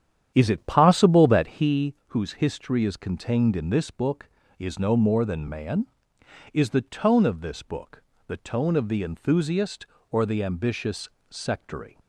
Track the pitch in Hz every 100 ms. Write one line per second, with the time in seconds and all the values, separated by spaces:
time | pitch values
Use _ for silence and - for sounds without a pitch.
0 | _ _ _ 127 113 98 - - 165 180
1 | 190 170 147 107 - - 151 143 143 -
2 | _ 113 101 - 151 - - 123 107 -
3 | - 87 - 120 117 92 80 131 - -
4 | 131 143 - _ _ _ 92 87 98 117
5 | 107 110 113 82 76 78 78 170 269 _
6 | _ _ _ - - 151 135 135 - -
7 | 214 240 165 82 82 - - - - -
8 | _ _ - 92 - 117 160 165 107 107
9 | 85 82 - 165 151 175 202 - - _
10 | _ 113 107 107 98 87 120 110 110 98
11 | - _ _ - - 104 - 71 55 _